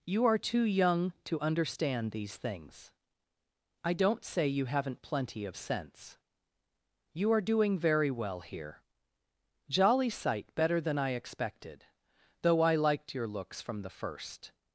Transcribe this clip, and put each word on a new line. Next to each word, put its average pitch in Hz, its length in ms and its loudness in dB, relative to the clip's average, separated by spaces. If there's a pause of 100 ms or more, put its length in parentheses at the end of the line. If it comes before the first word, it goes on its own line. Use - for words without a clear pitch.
You 208 200 2
are 220 120 6
too 233 280 0
young 180 500 2 (120)
to 156 160 -2
understand 147 720 0
these 104 260 -6
things. 87 560 -10 (880)
I 170 100 0
don't 190 300 0
say 156 240 -2
you 139 180 0
haven't 135 360 -2
plenty 127 440 -4
of 92 120 -8
sense. - 640 -8 (960)
You 202 180 0
are 220 100 4
doing 208 360 2
very 156 320 4
well 101 320 -4
here. 76 420 -12 (840)
Jolly 220 420 4
sight - 460 -4
better 165 240 2
than 147 180 -2
I 135 120 0
expected, 110 760 -8 (580)
though 170 180 4
I 165 160 4
liked 151 380 0
your 120 120 -2
looks 104 360 -6
from 104 200 -6
the 95 80 -8
first.' - 600 -10 (220)